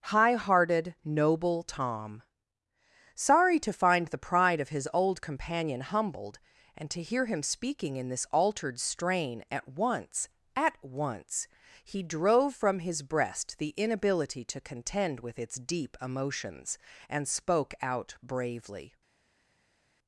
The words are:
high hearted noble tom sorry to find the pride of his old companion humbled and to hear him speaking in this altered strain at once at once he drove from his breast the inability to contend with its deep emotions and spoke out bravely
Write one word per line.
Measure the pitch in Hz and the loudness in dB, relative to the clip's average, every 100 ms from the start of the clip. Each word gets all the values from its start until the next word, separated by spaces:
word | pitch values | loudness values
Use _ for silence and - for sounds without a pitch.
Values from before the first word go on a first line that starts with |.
high | - 214 226 | 2 4 6
hearted | 240 196 180 170 170 170 - | 4 4 4 6 2 0 -10
noble | 151 151 151 160 175 170 | -2 4 4 4 2 -2
tom | 170 - 127 110 107 107 _ _ _ _ _ _ _ _ _ | -4 -4 -4 -4 -8 -14 _ _ _ _ _ _ _ _ _
sorry | - - 302 359 330 | -4 6 6 6 4
to | - | 0
find | - 180 175 165 | 2 4 4 2
the | 143 | -6
pride | - 180 180 165 | 0 4 4 2
of | 135 | -2
his | 147 131 | -4 0
old | 170 190 185 | 2 2 0
companion | - 135 - 170 160 127 | -6 -8 -4 -2 -2 -4
humbled | 139 214 214 143 101 - _ _ _ | -2 -2 -2 -4 -12 -14 _ _ _
and | - 151 | -14 -10
to | 175 | -8
hear | - 247 240 | -2 -2 0
him | 175 | -2
speaking | 143 - 240 285 156 | -2 -4 -4 -4 -4
in | 131 127 | -4 -4
this | 127 - | -4 0
altered | 156 196 208 143 123 | 2 2 0 -8 -4
strain | - - 175 185 143 113 - | -6 -2 -2 0 -2 -8 -6
at | 135 - | -8 -6
once | 135 240 180 - - - _ _ | -4 -2 -2 -6 -8 -8 _ _
at | - 311 - | 0 0 -2
once | 135 131 147 104 - - - _ - - | -12 -4 -2 -4 -6 -6 -6 _ -20 -20
he | - 196 | -10 -8
drove | 170 156 190 240 277 | -6 2 6 6 4
from | 247 208 190 | 2 0 2
his | 175 156 | -2 -6
breast | 139 156 110 - - - | 0 0 2 -2 -10 -6
the | 151 - | -4 0
inability | 220 214 202 180 143 135 | 0 2 2 2 0 -6
to | 117 139 | -8 -10
contend | - 123 - 196 185 127 | -10 -10 -4 -2 0 -2
with | 120 120 | -8 -8
its | 113 127 | -8 -8
deep | 123 170 131 - | -4 -4 -4 -8
emotions | 127 131 139 135 104 69 - - - - - | -6 -4 -4 -4 -8 -10 -10 -10 -12 -20 -6
and | 147 139 | -4 -2
spoke | - - 170 135 - | -4 2 0 0 -4
out | 131 123 - - | -2 -2 -4 -14
bravely | 120 127 123 120 104 98 95 _ _ _ _ _ _ _ _ _ _ _ | -6 -4 -4 -6 -10 -14 -14 _ _ _ _ _ _ _ _ _ _ _